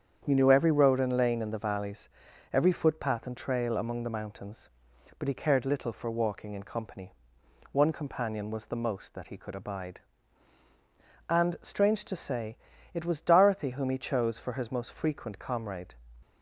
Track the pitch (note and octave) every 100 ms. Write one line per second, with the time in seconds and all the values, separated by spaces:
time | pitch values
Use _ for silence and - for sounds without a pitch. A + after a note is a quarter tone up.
0 | _ _ - C3+ C3+ C3+ D#3+ D3 C#3 C3
1 | C3 B2 B2 A#2 A2 G#2 G#2+ G#2 G2+ G2+
2 | - _ - - - C#3+ E3+ E3+ D#3+ D#3
3 | C#3 A#2 - B2 - B2+ A#2+ G#2+ A2+ A#2+
4 | A#2 A2 G#2+ - G2+ G#2+ - _ _ _
5 | - - C3+ C3+ D#3+ C3+ C3 C#3 A#2+ -
6 | A#2 A#2 A2+ G2+ G#2 G2+ G2 A#2 A2 -
7 | F#2+ - _ _ _ _ - C#3 D3+ D#3
8 | C#3+ - A#2 G#2+ G#2 G#2+ - A#2+ A#2 G2
9 | - - F2+ F#2+ - F#2+ G#2 G2 F#2 F2+
10 | _ _ _ _ _ _ _ _ _ _
11 | _ - - E3+ F3 - - - G3+ G#3+
12 | - - - B2 A2 A#2 - - - E3+
13 | E3+ D#3+ - E3+ G3+ F#3+ C#3 B2+ C3 C3
14 | - C3 A#2 A2+ - B2 A#2 B2 A#2 -
15 | D#3+ D3 A2+ G2+ - A#2+ A2 F#2 F2+ -
16 | - - - _